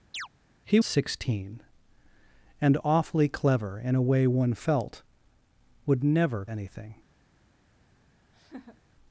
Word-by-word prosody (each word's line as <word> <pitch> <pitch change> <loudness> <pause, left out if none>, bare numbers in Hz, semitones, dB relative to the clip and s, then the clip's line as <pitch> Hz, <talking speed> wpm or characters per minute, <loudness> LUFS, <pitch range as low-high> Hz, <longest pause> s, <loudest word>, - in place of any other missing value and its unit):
He 210 +2 +5
sixteen, 115 - -3 1.0
and 145 0 +4
awfully 155 0 +2
clever 115 -8 -1
in 125 0 0
a 130 - +2
way 130 0 +3
one 125 -1 +2
felt 90 - -3 0.8
would 140 -1 +1
never 145 -10 +1
anything. 110 0 -11
130 Hz, 85 wpm, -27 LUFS, 110-145 Hz, 1.0 s, He